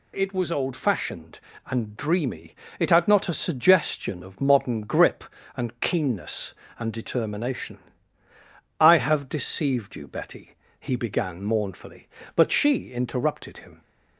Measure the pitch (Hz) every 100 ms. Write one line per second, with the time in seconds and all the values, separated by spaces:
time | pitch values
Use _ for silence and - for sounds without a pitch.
0 | _ - 196 185 156 151 131 127 202 190
1 | - 90 80 - - - - 127 107 104
2 | 147 180 139 82 85 - - - 165 175
3 | 170 208 - 156 - 131 180 185 - -
4 | - 90 92 101 139 139 131 113 104 151
5 | 156 - - - - - 120 _ - 170
6 | 147 101 73 - - - - - 113 110
7 | - 127 110 104 120 123 - - - _
8 | _ _ _ - - - _ _ 156 165
9 | 123 151 135 147 - - 147 127 101 80
10 | 71 - - 104 - _ _ _ - 120
11 | 113 117 95 87 101 110 101 92 95 90
12 | _ - - - 165 - 294 220 95 123
13 | 123 127 147 - - - - 80 _ _
14 | _